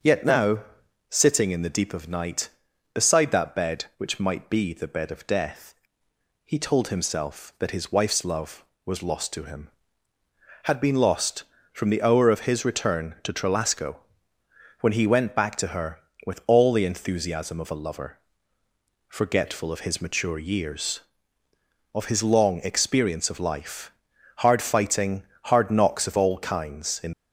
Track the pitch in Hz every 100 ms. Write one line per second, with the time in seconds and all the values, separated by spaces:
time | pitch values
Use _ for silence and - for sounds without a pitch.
0 | 151 147 - 131 104 110 - _ _ _
1 | _ - 151 - 101 87 85 104 98 87
2 | 80 87 85 87 - _ _ _ _ -
3 | - 165 156 95 80 - 85 82 - _
4 | 101 - 95 90 - 110 92 82 73 82
5 | 80 78 - 98 78 - - _ _ _
6 | _ _ _ _ _ 151 - 139 113 95
7 | - 82 73 - - _ 90 92 - 98
8 | 107 - 90 80 80 - _ _ - 90
9 | 87 76 - - 73 73 73 _ _ _
10 | _ _ _ _ _ - - 139 139 135
11 | 113 80 - - - _ _ - 104 107
12 | 113 120 120 104 - 123 123 - 113 85
13 | 82 - - 85 95 95 - - 73 -
14 | _ _ _ _ _ _ - _ 117 107
15 | 107 123 117 - 107 - 95 92 80 80
16 | _ - - 92 - 120 123 113 92 92
17 | - 90 82 80 80 82 80 78 78 76
18 | 67 - _ _ _ _ _ _ _ _
19 | _ - 104 101 - - 80 80 - 82
20 | 85 - 90 78 80 101 78 73 - -
21 | _ _ _ _ _ _ _ _ _ -
22 | - 107 110 110 104 87 95 - - 135
23 | 110 82 - - 87 76 - - - _
24 | _ _ - - 120 120 - 113 104 -
25 | 98 95 - _ - 120 101 110 101 -
26 | - 101 95 92 - 90 78 73 76 -
27 | 85 82 _